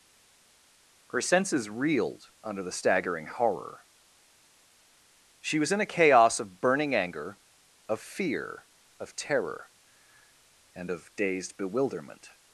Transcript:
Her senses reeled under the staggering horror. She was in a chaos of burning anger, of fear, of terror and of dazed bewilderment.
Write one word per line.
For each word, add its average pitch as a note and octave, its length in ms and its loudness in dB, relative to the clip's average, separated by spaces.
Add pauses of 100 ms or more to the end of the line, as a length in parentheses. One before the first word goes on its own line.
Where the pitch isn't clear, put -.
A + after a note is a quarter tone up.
(1080)
Her B2+ 120 0
senses E3 480 2
reeled A2 640 -2 (120)
under G2+ 200 -8
the F2+ 100 -8
staggering F#2 540 0
horror. - 580 -4 (1500)
She - 200 -4
was D3+ 120 0
in G3+ 100 0
a G3+ 40 0
chaos C3+ 540 6
of G2 200 -10
burning C3+ 360 2
anger, F2+ 440 -4 (480)
of A2 140 -4
fear, - 640 -6 (320)
of - 160 -12
terror - 560 -4 (1040)
and F#2 160 -10
of - 280 -10
dazed F#2+ 400 -4
bewilderment. F#2 800 -6 (160)